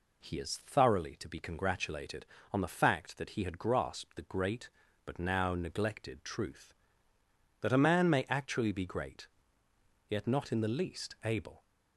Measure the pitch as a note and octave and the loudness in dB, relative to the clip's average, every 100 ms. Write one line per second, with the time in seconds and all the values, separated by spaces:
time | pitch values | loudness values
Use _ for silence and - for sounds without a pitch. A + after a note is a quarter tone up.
0 | _ _ - C#2+ C#2 - - - B2+ G2 | _ _ -10 -8 -6 -10 0 6 8 6
1 | D2+ C#2+ D#2+ E2 - D#2+ F#2+ F#2 - D2 | 0 -10 -12 -10 -8 -2 -2 0 -4 -6
2 | C#2+ D2+ - - - G2+ F2+ - C#3+ F2 | -8 -12 -14 -20 -4 -2 -2 4 4 4
3 | - - E2 - F2+ F2 G#2+ B2 - - | -4 -10 -8 -4 -4 -4 0 0 0 -6
4 | - - - F#2+ F#2+ A#2 - _ _ _ | -12 -14 -8 -2 -2 -2 -10 _ _ _
5 | - - F2 F#2+ F#2 F2+ E2 - G#2+ - | -12 -4 0 2 0 0 -4 -2 -2 -4
6 | - C2+ - - G2 - - _ _ _ | -14 -14 -10 -6 -6 -8 -20 _ _ _
7 | _ _ _ _ _ _ G#2+ C3 D3+ F3 | _ _ _ _ _ _ 2 6 6 6
8 | F3+ C#3 - C3 - - A2+ F#2+ F#2 F2+ | 6 4 2 -2 -2 0 0 0 -4 -4
9 | C#2 - - _ _ _ _ _ _ _ | -6 -12 -20 _ _ _ _ _ _ _
10 | _ G#2 A#2 C#3 - A#2 G#2+ C3 F#3 - | _ -2 0 0 0 0 0 0 -4 -6
11 | - - A2 A2 - - _ _ _ | -14 -6 -2 -2 -4 -18 _ _ _